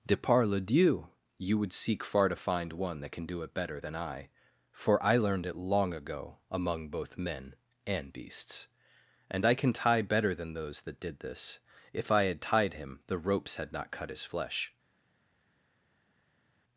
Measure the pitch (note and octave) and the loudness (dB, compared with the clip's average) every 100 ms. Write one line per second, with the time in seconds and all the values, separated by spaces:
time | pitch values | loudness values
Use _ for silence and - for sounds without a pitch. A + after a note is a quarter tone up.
0 | - G3 - B2 A2 G2+ F#2+ C#3 F3+ F#2 | 2 2 6 6 6 2 4 4 6 4
1 | D#2+ _ _ _ F#2+ G#2+ G2+ - - G#2 | -4 _ _ _ 0 2 2 0 0 -2
2 | - G#2 F#2+ F2 - F2+ E2+ E2 F#2 D#2 | 2 4 4 2 -2 -2 -2 -4 -4 -4
3 | C#2+ - - F2 D#2+ - E2+ D2 D2+ D#2+ | -8 -8 -6 -6 -4 -4 -4 -6 -6 -6
4 | E2 C#2 C#2 _ _ _ _ - - G#2 | -6 -8 -12 _ _ _ _ -2 4 4
5 | G2+ A#2+ G#2 F#2+ F2 D#2+ F#2 G2+ F#2+ E2 | 6 4 4 0 -2 -6 2 2 2 -2
6 | D2 C#2+ D#2 D#2+ _ F#2 F2+ E2 D#2 E2 | -6 -6 -8 -14 _ -2 0 -2 -4 -6
7 | D2 - F2+ C#2 C2 - _ _ - F#2 | -6 -6 -4 -6 -10 -18 _ _ -4 -4
8 | C#2 C2 A#1 - - - - _ _ _ | -4 -12 -10 -10 -8 -10 -10 _ _ _
9 | _ _ _ G2 A2+ B2 C3 - A#2+ A#2 | _ _ _ 0 2 4 2 2 2 2
10 | G#2 G#2+ G#2 E2+ D#2+ D#2+ D#2 C#2+ - C#2+ | 4 2 2 0 -6 -6 -6 -8 -12 -8
11 | E2+ C#2+ B1+ - - - _ - - - | -10 -8 -10 -6 -6 -8 _ -20 -8 -6
12 | - G#2+ G2 E2 - A2 G2+ - C#2 C2+ | 2 2 2 -2 2 2 2 -2 -10 -12
13 | - F#2 F2 G2 - - D2 D2+ - - | -6 -2 2 0 0 -6 -6 -6 -8 -8
14 | D2+ - - F2 B1+ - - _ _ _ | -8 -8 -6 -4 -4 -4 -6 _ _ _
15 | _ _ _ _ _ _ _ _ _ _ | _ _ _ _ _ _ _ _ _ _
16 | _ _ _ _ _ _ _ | _ _ _ _ _ _ _